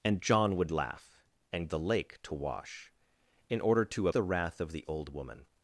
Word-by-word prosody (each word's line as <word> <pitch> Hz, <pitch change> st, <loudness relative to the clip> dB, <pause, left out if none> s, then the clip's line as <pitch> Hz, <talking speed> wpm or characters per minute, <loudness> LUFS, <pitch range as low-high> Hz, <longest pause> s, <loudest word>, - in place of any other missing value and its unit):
And 105 Hz, -3 st, +3 dB
John 110 Hz, 0 st, +5 dB
would 90 Hz, -2 st, +1 dB
laugh, 80 Hz, -2 st, -4 dB, 0.3 s
and 85 Hz, -2 st, -3 dB
the 80 Hz, -, -1 dB
lake 80 Hz, -, -1 dB
to -, -, -8 dB
wash, -, -, -7 dB, 0.6 s
in 115 Hz, -1 st, 0 dB
order 115 Hz, 0 st, +5 dB
to -, -, 0 dB
the -, -, +3 dB
wrath 90 Hz, -2 st, -1 dB
of 80 Hz, -2 st, -3 dB
the 80 Hz, -2 st, -8 dB
old 75 Hz, -2 st, -6 dB
woman. 70 Hz, -2 st, -11 dB
85 Hz, 190 wpm, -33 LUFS, 80-105 Hz, 0.6 s, John